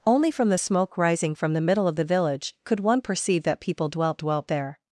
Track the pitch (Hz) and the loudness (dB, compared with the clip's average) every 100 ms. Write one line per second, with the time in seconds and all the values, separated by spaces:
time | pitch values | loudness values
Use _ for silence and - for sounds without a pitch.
0 | - 262 320 - 226 180 - 185 185 - | 4 4 2 2 2 2 0 0 0 0
1 | 170 170 160 151 160 160 165 196 185 156 | 0 2 -2 -2 -2 0 2 2 2 0
2 | 156 185 165 139 - _ - 208 202 247 | 0 0 0 -2 -8 _ -4 0 2 0
3 | - 185 - 175 156 147 - 170 156 160 | 0 -4 0 0 0 -2 -4 -4 -4 -2
4 | 160 151 151 151 - 151 139 147 _ | -4 -2 -4 -4 -2 -4 -4 -12 _